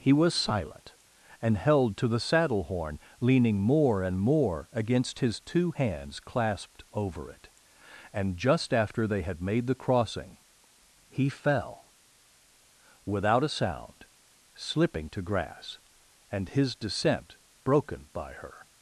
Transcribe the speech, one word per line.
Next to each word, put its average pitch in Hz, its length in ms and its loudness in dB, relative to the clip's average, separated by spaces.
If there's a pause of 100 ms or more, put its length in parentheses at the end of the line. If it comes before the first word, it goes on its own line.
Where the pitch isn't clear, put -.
He 135 100 6
was 165 200 6
silent, - 600 -4 (480)
and 113 140 4
held 127 400 4
to 131 100 0
the 113 120 0
saddle 143 440 2
horn, 80 360 -6 (200)
leaning 120 420 4
more 123 400 4
and 92 180 -2
more 107 540 0
against 120 460 -2
his 117 200 -2
two 175 340 -2
hands 73 460 -4
clasped - 720 -4
over 85 360 -6
it; - 220 -20 (640)
and 98 240 -2
just 127 360 0
after 113 360 0
they 101 140 0
had 85 200 -6
made 110 240 0
the 127 80 0
crossing 113 640 -2 (720)
he 135 180 0
fell, - 600 -4 (1120)
without 104 380 2
a 151 60 0
sound 80 580 -6 (480)
slipping - 560 -4
to - 100 -8
grass, 87 600 -6 (500)
and 98 200 -4
his 135 260 0
descent 110 600 -4 (280)
broken 131 480 0
by 69 220 -8
her. - 340 -18 (140)